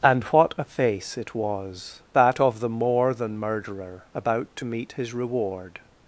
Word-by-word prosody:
And 130 -3 +6
what 155 +6 +5
a 150 - -2
face 120 -8 -1
it 120 -2 -9
was; 95 -4 -6
that 125 +1 +6
of 130 -5 +3
the 120 +1 -2
more 120 +3 +2
than 115 -3 -5
murderer 100 -4 -7
about 115 +2 -1
to - - -8
meet 115 -1 -6
his 120 -3 -6
reward! 105 -8 -4
115 Hz, 170 wpm, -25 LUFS, 100-125 Hz, -, And